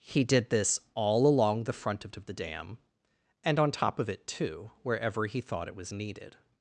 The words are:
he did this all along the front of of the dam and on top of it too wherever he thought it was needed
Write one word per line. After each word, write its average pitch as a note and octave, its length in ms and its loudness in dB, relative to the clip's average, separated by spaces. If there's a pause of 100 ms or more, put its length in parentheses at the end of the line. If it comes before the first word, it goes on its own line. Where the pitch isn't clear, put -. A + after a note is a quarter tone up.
he - 200 2
did B2 260 4
this G#2+ 300 2 (160)
all A2+ 320 4
along A2+ 360 4
the A2 100 -4
front G#2 300 -4
of G#2 120 -12
of G#2 120 -12
the G2+ 60 -10
dam F2 440 -8 (680)
and D#3 160 2
on D3+ 120 4
top - 280 0
of G#2+ 100 -2
it F#2+ 180 -8
too F2 440 -6 (120)
wherever A2 420 -2
he A#2+ 160 -4
thought E2+ 260 -6
it G2 80 -12
was F#2 160 -12
needed G2+ 460 -10 (240)